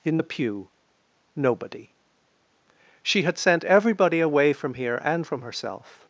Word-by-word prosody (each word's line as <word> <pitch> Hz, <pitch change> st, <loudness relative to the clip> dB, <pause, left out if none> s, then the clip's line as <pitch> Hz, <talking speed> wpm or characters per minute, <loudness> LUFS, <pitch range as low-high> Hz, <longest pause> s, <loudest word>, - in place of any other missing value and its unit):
In 160 Hz, -1 st, 0 dB
the 160 Hz, -, +1 dB
pew 100 Hz, -9 st, -6 dB, 0.7 s
nobody. -, -, -3 dB, 1.1 s
She 195 Hz, -, +2 dB
had 180 Hz, -1 st, -2 dB
sent 170 Hz, -3 st, +3 dB
everybody 190 Hz, -4 st, +4 dB
away 145 Hz, -2 st, +4 dB
from 140 Hz, -3 st, -7 dB
here 120 Hz, -1 st, -4 dB
and 160 Hz, +2 st, -1 dB
from 150 Hz, -5 st, -7 dB
herself. 115 Hz, -2 st, -11 dB
160 Hz, 140 wpm, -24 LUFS, 130-175 Hz, 1.1 s, everybody